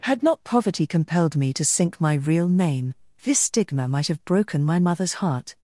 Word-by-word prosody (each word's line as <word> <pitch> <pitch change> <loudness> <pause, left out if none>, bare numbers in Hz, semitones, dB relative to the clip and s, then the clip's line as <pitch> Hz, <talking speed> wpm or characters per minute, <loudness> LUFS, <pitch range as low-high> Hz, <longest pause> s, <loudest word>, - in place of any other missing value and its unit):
Had 270 +3 0
not 320 -1 +2
poverty 200 -10 0
compelled 165 0 0
me 135 -2 0
to 155 - -3
sink 170 +5 +2
my 155 -1 +2
real 160 +5 +1
name, 140 -9 0 0.3
this 280 +1 +3
stigma 140 - 0
might 140 +3 -1
have 165 -4 -5
broken 180 -5 0
my 165 +4 +1
mother's 180 +1 0
heart. 150 -11 -4
170 Hz, 190 wpm, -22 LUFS, 145-185 Hz, 0.3 s, this